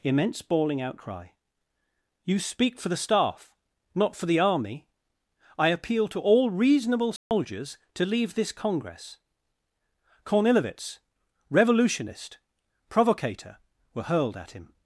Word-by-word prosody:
Immense 140 Hz, +1 st, 0 dB
bawling 155 Hz, -5 st, -1 dB
outcry. 100 Hz, -8 st, -10 dB, 1.0 s
"You 190 Hz, +2 st, 0 dB
speak 245 Hz, +6 st, -1 dB
for 195 Hz, -, -5 dB
the 180 Hz, -, -2 dB
Staff, 210 Hz, +3 st, 0 dB, 0.4 s
not 205 Hz, +3 st, 0 dB
for -, -, -7 dB
the 170 Hz, -1 st, +2 dB
Army!" 155 Hz, -, 0 dB, 0.7 s
"I 155 Hz, -, +4 dB
appeal 215 Hz, +7 st, 0 dB
to -, -, -6 dB
all 235 Hz, +5 st, +5 dB
reasonable 240 Hz, +1 st, +2 dB
soldiers 165 Hz, -, -5 dB, 0.2 s
to 180 Hz, -, -1 dB
leave 225 Hz, +3 st, -1 dB
this 220 Hz, -1 st, -2 dB
Congress!" 145 Hz, -, -6 dB, 1.1 s
"Kornilovitz! 220 Hz, +2 st, +1 dB, 0.5 s
revolutionist! 235 Hz, +1 st, +2 dB, 0.5 s
Provocator!" 230 Hz, 0 st, 0 dB, 0.4 s
were -, -, -7 dB
hurled 145 Hz, -, -1 dB
at 90 Hz, -, -15 dB
him. -, -, -19 dB
195 Hz, 115 wpm, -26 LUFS, 155-230 Hz, 1.1 s, all